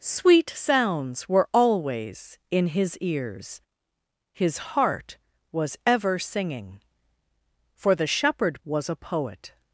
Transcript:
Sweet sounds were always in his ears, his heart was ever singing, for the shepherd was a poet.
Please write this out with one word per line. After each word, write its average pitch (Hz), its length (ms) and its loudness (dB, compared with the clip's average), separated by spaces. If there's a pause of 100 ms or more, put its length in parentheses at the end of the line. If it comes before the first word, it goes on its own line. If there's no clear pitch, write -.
Sweet - 460 4
sounds 175 800 -2
were 185 240 4
always 147 840 0 (100)
in 180 200 2
his 180 320 -2
ears, 131 600 -6 (720)
his 170 240 0 (140)
heart 208 460 -2 (340)
was 156 340 -4
ever 202 320 2
singing, 127 640 -8 (960)
for 190 220 2
the 156 100 -2
shepherd 196 580 -2
was 147 240 -4
a 170 80 -6
poet. 135 560 -8 (220)